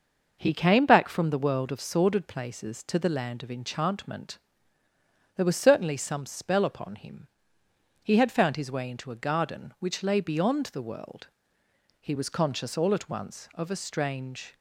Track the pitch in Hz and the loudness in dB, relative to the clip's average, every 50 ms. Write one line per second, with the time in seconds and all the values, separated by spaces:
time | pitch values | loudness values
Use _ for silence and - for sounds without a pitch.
0 | _ _ _ _ _ _ _ _ - 190 156 - 165 175 196 247 285 285 247 180 | _ _ _ _ _ _ _ _ 0 0 0 4 4 6 6 6 8 8 8 8
1 | - - - - 170 156 147 135 139 143 135 131 131 131 139 - - - - 170 | 8 2 -2 0 2 2 2 2 2 2 2 2 0 -2 -6 -8 -8 -2 2 4
2 | 175 202 196 202 160 - - 135 123 123 120 - - 110 113 - - - - 175 | 4 4 2 0 -4 -4 -8 -8 -8 -8 -10 -10 -10 -10 -10 -10 -8 -2 -2 0
3 | 165 175 156 131 123 120 120 117 - 120 123 123 123 - - - 156 180 202 196 | 0 0 0 -2 -4 -6 -8 -10 -10 -10 -10 -8 -8 -8 -4 -2 -2 -2 -2 -4
4 | - - - - - - - _ _ _ _ _ _ _ _ _ _ _ _ _ | -8 -10 -10 -10 -12 -14 -16 _ _ _ _ _ _ _ _ _ _ _ _ _
5 | _ _ _ _ _ _ _ - 185 180 170 - - 262 285 - 196 156 143 135 | _ _ _ _ _ _ _ 0 2 2 2 6 8 8 8 8 4 -4 -4 -4
6 | - - 151 143 139 - - - - - 180 202 196 - - - - - 104 - | -4 -6 -6 -6 -6 -10 -12 -14 -4 0 2 2 2 0 -2 -8 -12 -12 -12 -14
7 | - - 67 - - _ _ _ _ _ _ _ _ _ _ _ _ _ _ _ | -14 -16 -16 -18 -20 _ _ _ _ _ _ _ _ _ _ _ _ _ _ _
8 | _ - 214 214 262 233 - - 196 156 139 151 143 127 127 131 127 127 123 120 | _ 4 6 6 6 4 4 4 4 4 2 -2 -6 -4 -4 -6 -6 -6 -8 -10
9 | - 131 117 117 - 143 151 165 - - - - - - - _ 185 180 - - | -10 -12 -12 -6 -2 0 2 2 0 -2 -4 -12 -12 -16 -10 _ -4 -4 -4 -2
10 | 190 196 202 202 185 - 151 156 175 226 277 302 262 - - 147 120 113 107 - | -2 0 0 0 0 0 0 2 2 2 2 0 -2 -4 -6 -8 -8 -8 -10 -10
11 | - - - - - _ _ _ _ _ _ _ _ _ _ _ _ _ _ _ | -12 -14 -14 -18 -18 _ _ _ _ _ _ _ _ _ _ _ _ _ _ _
12 | _ - 151 131 131 - - - 165 143 123 - - 120 - 165 160 196 208 175 | _ -6 -4 -4 -4 -4 0 0 0 0 0 -4 -8 -6 -2 0 2 2 2 0
13 | - - 123 107 104 - - - - - _ - 170 170 196 - - - - 160 | -2 -6 -8 -8 -8 -10 -14 -18 -20 -16 _ -8 -6 -6 -6 -8 -8 -8 -4 -2
14 | 147 143 139 131 131 131 127 - - - _ _ | -2 -2 -4 -6 -8 -10 -12 -12 -14 -16 _ _